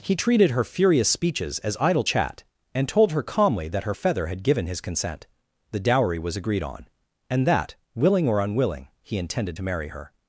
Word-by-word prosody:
He 195 - +1
treated 215 -2 +4
her 120 0 +1
furious 170 - +3
speeches 170 - 0
as - - -4
idle - - +3
chat, - - -1 0.3
and 135 +1 -1
told 215 +4 +4
her 155 -1 0
calmly 125 - +1
that - - -4
her - - -3
feather - - -1
had 95 +2 -8
given 135 - +1
his 90 -2 -5
consent, 85 -4 -5 0.5
the 105 - -3
dowry 120 -7 +2
was 85 0 -5
agreed 100 0 -2
on, - - -10 0.4
and 130 +1 +1
that, - - +2 0.2
willing 175 +4 +3
or 105 -3 +2
unwilling, 100 - -2
he 105 - -6
intended 90 0 -5
to 95 - -10
marry 90 -5 -4
her. 75 -3 -13
110 Hz, 200 wpm, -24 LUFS, -, 0.5 s, treated